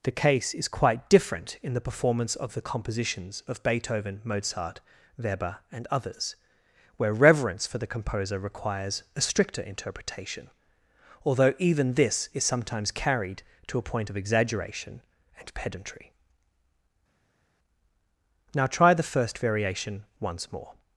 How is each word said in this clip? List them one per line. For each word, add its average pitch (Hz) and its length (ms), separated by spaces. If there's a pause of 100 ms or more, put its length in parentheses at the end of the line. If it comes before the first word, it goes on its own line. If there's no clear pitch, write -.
The 127 80
case - 440
is - 120
quite 123 420
different - 520
in 131 120
the 120 140
performance 120 500
of - 180
the 113 80
compositions 107 840
of 123 140
Beethoven, 107 600
Mozart, 101 560 (380)
Weber, 98 400 (120)
and 120 180
others, - 480 (600)
where 107 160
reverence 123 540
for - 120
the 113 100
composer 101 520
requires 98 640 (100)
a 143 80
stricter - 400
interpretation, - 880 (760)
although 135 320
even 147 360
this 127 380
is - 140
sometimes 113 460
carried 107 500 (260)
to 131 100
a 120 60
point 107 260
of 98 80
exaggeration 107 840 (340)
and - 180
pedantry. - 580 (2500)
Now 147 120
try 175 260
the 165 160
first 120 300
variation 104 680 (160)
once 87 320
more. - 220 (220)